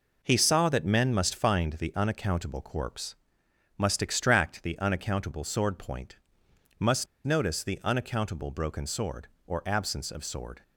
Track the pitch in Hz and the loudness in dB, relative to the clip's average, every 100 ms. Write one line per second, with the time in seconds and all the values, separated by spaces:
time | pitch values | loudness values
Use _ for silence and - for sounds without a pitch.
0 | _ _ - 120 - 156 170 135 82 110 | _ _ 2 4 6 4 4 2 4 4
1 | 127 110 87 - 120 95 82 76 82 101 | 4 2 0 2 2 4 2 -2 -4 0
2 | 104 - 104 87 73 67 - 82 64 - | -2 0 -2 -2 -2 -8 -6 -4 -4 -6
3 | - - _ _ _ _ _ - 101 - | -12 -12 _ _ _ _ _ 0 0 2
4 | 101 - 127 113 76 - 87 - 98 92 | -2 0 4 4 4 -4 -8 -2 0 0
5 | - 98 90 76 73 - 104 90 - 64 | 0 -2 -2 -6 -4 0 -2 -2 -8 -8
6 | 64 - _ _ _ _ _ _ 107 131 | -10 -18 _ _ _ _ _ _ 0 0
7 | - _ 135 156 104 - - 92 95 127 | -4 _ 0 2 2 -2 -4 -4 -2 -2
8 | - 113 107 82 73 73 78 78 73 - | -2 -4 -2 -4 -6 -4 -4 -4 -6 -4
9 | 98 - - _ - 85 95 104 98 - | -4 -6 -14 _ -6 -4 0 -2 -2 -6
10 | - 76 - 67 60 - _ | -8 -10 -8 -8 -8 -12 _